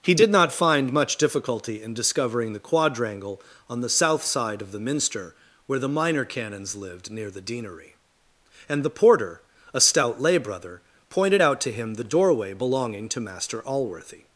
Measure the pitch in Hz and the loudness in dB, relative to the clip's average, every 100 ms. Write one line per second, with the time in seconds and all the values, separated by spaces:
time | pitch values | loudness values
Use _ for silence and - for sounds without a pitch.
0 | - 180 220 202 170 - 170 147 135 147 | 4 6 6 6 4 2 2 4 2 0
1 | 139 - 151 143 - 113 - 107 110 113 | 0 2 0 0 -4 -6 -6 -10 -10 -4
2 | 113 - 123 120 113 104 - 165 156 117 | -2 0 -2 -2 -4 -6 -2 2 2 0
3 | 113 101 98 95 - - - 120 120 - | -4 -4 -10 -12 -14 -20 -10 -6 -2 2
4 | 165 156 - 135 113 104 98 104 117 147 | 2 2 -2 -2 -2 -6 -10 -8 -4 -2
5 | - 107 87 _ _ _ - 135 139 151 | -2 -6 -12 _ _ _ -6 -4 -2 0
6 | 165 151 123 127 107 101 98 104 95 90 | 0 0 -4 -6 -8 -10 -10 -10 -12 -14
7 | 95 110 107 95 95 120 107 82 78 _ | -12 -10 -10 -10 -10 -10 -10 -14 -20 _
8 | _ _ _ _ _ - - 147 143 - | _ _ _ _ _ -20 -4 -2 -2 6
9 | 220 220 95 85 _ _ - 131 - 160 | 6 6 2 -10 _ _ -6 2 4 4
10 | 120 113 151 180 113 92 90 87 _ _ | 0 0 2 2 0 -10 -12 -18 _ _
11 | _ - 196 196 156 139 135 110 113 110 | _ 0 4 4 4 2 -2 -4 -8 -8
12 | 110 156 190 127 98 98 123 131 123 101 | 0 2 4 2 0 -4 -2 0 -2 -6
13 | 110 131 107 92 - 110 135 135 120 82 | -8 -8 -8 -8 -8 -8 -4 -4 -4 -8
14 | - - _ | -14 -20 _